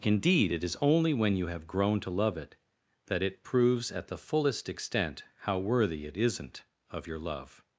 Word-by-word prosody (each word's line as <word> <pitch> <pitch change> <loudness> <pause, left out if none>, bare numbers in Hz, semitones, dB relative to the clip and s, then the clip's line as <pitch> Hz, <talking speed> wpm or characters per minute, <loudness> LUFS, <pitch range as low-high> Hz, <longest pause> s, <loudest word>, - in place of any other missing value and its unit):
Indeed 110 - +4
it 85 -1 -2
is 90 - -2
only 160 +2 +5
when 110 -6 +2
you 90 -2 -1
have 85 -2 -7
grown 100 +3 +1
to - - -6
love 100 +1 0
it 75 -2 -11 0.5
that 90 - -1
it 95 0 -2
proves 125 -1 +3
at - - -7
the - - -7
fullest 145 -5 0
extent - - -3 0.2
how 100 -2 -1
worthy 100 -7 +1
it 75 +4 -11
isn't 105 - -2 0.3
of - - -9
your 80 -1 -7
love. 80 -1 -8
100 Hz, 195 wpm, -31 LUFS, 85-120 Hz, 0.5 s, only